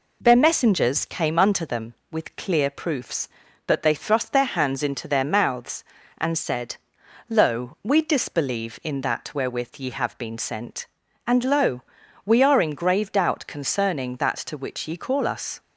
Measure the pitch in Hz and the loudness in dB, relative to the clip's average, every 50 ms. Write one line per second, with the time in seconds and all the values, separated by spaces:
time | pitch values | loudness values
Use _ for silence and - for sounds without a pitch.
0 | _ _ _ _ 196 233 240 247 269 320 330 - - 226 190 - 131 120 143 - | _ _ _ _ 6 6 6 8 6 4 4 4 4 2 4 4 2 2 2 -2
1 | - _ - - 170 151 160 170 185 208 196 - 175 - 123 117 110 117 - _ | -6 _ -4 -2 -2 0 4 4 4 4 2 0 -2 -4 -4 -4 -4 -8 -12 _
2 | _ _ 160 160 160 - _ - - - 180 151 139 139 _ - - 175 151 123 | _ _ -8 -8 -8 -8 _ -10 -4 0 0 2 0 0 _ -6 -4 -4 -4 -4
3 | 127 - - - - _ _ _ _ _ _ _ _ - 123 - - 156 156 - | -6 -8 -8 -8 -8 _ _ _ _ _ _ _ _ -2 -2 2 2 0 0 0
4 | - - 214 226 - - - 269 269 - - 180 151 135 135 135 151 139 139 - | 2 0 0 0 0 0 2 0 2 2 0 0 0 0 0 -2 -2 -4 -4 -4
5 | - 143 143 135 131 143 185 208 185 143 127 123 123 - - - _ _ _ - | -4 -2 0 0 0 2 0 0 0 0 -2 -4 -10 -12 -14 -14 _ _ _ -20
6 | - _ _ _ - 165 165 160 - - 135 123 123 117 - - _ _ _ _ | -20 _ _ _ -4 -2 -2 -4 -4 -4 -4 -4 -4 -8 -12 -16 _ _ _ _
7 | _ - - - - _ 226 220 175 127 117 120 123 123 147 _ - 214 285 320 | _ -20 -20 -20 -10 _ 4 4 4 4 2 -2 -4 -8 -12 _ -2 2 2 2
8 | 311 - 330 311 - - _ 175 147 131 123 113 113 113 - - - 160 143 139 | 2 2 -2 -2 -2 0 _ -2 0 0 -2 -4 -4 -8 -10 -8 -8 -6 -4 -2
9 | 131 131 120 - _ - - 147 131 127 120 123 123 _ - - 131 127 117 - | -2 -2 -4 -4 _ -8 -4 -2 -2 -2 -2 -4 -6 _ -8 -8 -8 -8 -2 -2
10 | 131 117 - _ 120 110 113 113 - - 123 107 117 - _ - - _ _ _ | -4 -4 -4 _ -8 -8 -6 -8 -8 -6 -6 -8 -8 -10 _ -14 -16 _ _ _
11 | _ _ _ _ _ 240 247 247 233 262 277 294 254 156 127 131 _ _ _ _ | _ _ _ _ _ 0 0 0 2 2 0 2 2 0 -2 -4 _ _ _ _
12 | - _ _ - _ 196 226 240 262 285 294 233 170 156 147 147 170 180 185 202 | -20 _ _ -12 _ 2 4 6 6 6 6 4 2 0 -2 -2 0 0 2 0
13 | 214 196 - 202 175 143 - - - - - 147 135 - - - 196 196 170 139 | -2 0 0 2 2 2 0 -2 -8 -10 -10 -6 -6 -4 0 0 0 0 0 -2
14 | 131 123 127 - 147 127 - - - - 156 135 131 117 - - - - 165 175 | -4 -6 -2 0 -2 -2 -2 -4 -8 -8 -8 -6 -8 -8 -8 -8 -8 -8 -8 -8
15 | - - 262 285 226 120 110 - - - - - _ _ _ | -4 -2 -2 0 0 -2 -2 -4 -8 -12 -12 -14 _ _ _